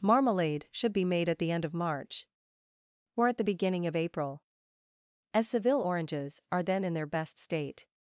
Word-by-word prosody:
Marmalade 195 - +4
should 235 -3 +1
be 195 -3 +2
made 175 -1 +2
at 165 - +1
the 170 0 0
end 170 0 0
of 165 +1 -4
March, 170 - -3 0.9
or 240 0 +5
at 245 - +1
the 225 - +1
beginning 185 -4 +1
of 170 - -2
April, 150 -3 -3 0.9
as 220 +1 +5
Seville 245 +4 +3
oranges 160 - -2
are 180 - +2
then 190 +2 +1
in 175 - -1
their 155 -2 -2
best 160 +1 -3
state. 155 -4 -4
175 Hz, 180 wpm, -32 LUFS, 160-205 Hz, 0.9 s, or